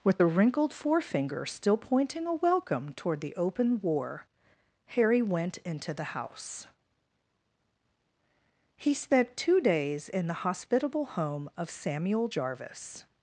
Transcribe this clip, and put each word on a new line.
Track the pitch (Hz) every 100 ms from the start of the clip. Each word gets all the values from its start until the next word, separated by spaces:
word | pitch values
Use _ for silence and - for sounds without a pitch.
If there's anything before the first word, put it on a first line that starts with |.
With | 196
the | 190 170
wrinkled | 170 226 277 302
forefinger | - 294 320 - - 196 135
still | 135 - 202 214
pointing | - 254 277 330
a | 330
welcome | 330 349 359 - 135 147
toward | - 185 156
the | 147
open | - 180 185 240 240
war | 185 147 127 139 - _ _ _ _ _ _
Harry | - 220 240
went | 220 175 175 -
into | 180 151 -
the | 147 151
house. | - 120 - - - - _ _ _ _ _ _ _ _ _ _ _ _ _ _ _ _ _ _ _ _ _
He | 294
spent | 285 - 262 247 -
two | - 370
days | 247 165 143 147 -
in | 190 165
the | 170
hospitable | 185 180 - 247 277 302
home | 285 - 151 147 143 -
of | 170
Samuel | - 180 147 180 220 233
Jarvis. | 165 131 127 120 - - - - _